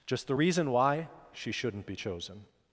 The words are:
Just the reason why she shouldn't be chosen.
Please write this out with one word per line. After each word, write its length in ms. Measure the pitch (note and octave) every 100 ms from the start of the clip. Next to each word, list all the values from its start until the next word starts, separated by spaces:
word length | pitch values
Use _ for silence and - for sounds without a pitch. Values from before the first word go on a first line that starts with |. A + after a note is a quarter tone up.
Just 220 | - B2+ -
the 80 |
reason 400 | C3+ E3+ F3 D3
why 380 | A#2+ C3+ D3 D#3+ - -
she 200 | - A#2+
shouldn't 340 | - A#2+ G2+ F#2+
be 100 |
chosen. 520 | F#2+ G#2+ E2+ - G#2 G2+ _ _